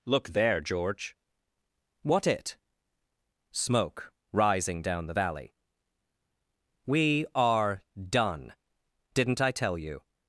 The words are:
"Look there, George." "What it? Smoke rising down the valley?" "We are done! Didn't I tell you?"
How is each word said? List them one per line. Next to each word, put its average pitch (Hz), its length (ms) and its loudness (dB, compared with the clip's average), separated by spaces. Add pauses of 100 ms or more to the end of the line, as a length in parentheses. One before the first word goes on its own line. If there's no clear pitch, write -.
"Look 131 240 0
there, 101 320 2
George." 90 560 -4 (840)
"What 165 240 0
it? - 300 -2 (960)
Smoke - 600 -2 (200)
rising 95 500 2
down 85 240 -2
the 82 80 -8
valley?" 82 420 -4 (1300)
"We 151 480 2
are 110 480 2 (280)
done! 90 440 -2 (600)
Didn't 127 280 0
I 131 100 2
tell 98 260 -4
you?" 78 260 -10 (260)